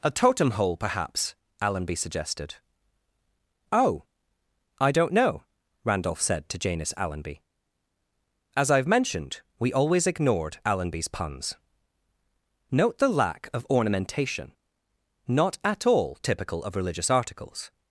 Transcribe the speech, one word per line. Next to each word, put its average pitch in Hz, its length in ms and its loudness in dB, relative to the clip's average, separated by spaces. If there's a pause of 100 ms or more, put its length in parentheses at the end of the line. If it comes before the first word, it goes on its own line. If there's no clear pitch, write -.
"A 151 80 2
totem 247 400 4
hole, 98 260 0
perhaps," - 580 -4 (260)
Allenby 92 340 -2
suggested. 78 600 -6 (1160)
"Oh. 190 320 2 (760)
I 139 120 4
don't 165 220 2
know," 208 300 2 (400)
Randolph 92 380 0
said 80 280 -2
to - 80 -8
Janus, 85 400 -2
Allenby. 76 440 -6 (1120)
As 139 140 2
I've 135 180 4
mentioned, 208 540 0 (180)
we 123 120 2
always 165 360 2
ignored 120 580 0
Allenby's 90 420 -2
puns. 71 480 -8 (1120)
"Note 196 280 2
the 277 120 4
lack 123 440 0
of 120 160 -6
ornamentation. 110 840 0 (760)
Not 151 360 2
at 202 240 -2
all 98 340 2
typical 87 420 -4
of 95 120 -8
religious 87 340 -2
articles." - 640 -2 (180)